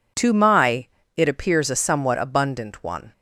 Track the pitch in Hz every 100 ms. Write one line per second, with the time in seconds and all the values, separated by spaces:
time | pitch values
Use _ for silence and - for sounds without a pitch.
0 | _ - 240 214 214 202 127 120 - _
1 | _ - 151 - 196 160 139 123 - 147
2 | 131 120 131 139 139 123 107 - 85 85
3 | 107 _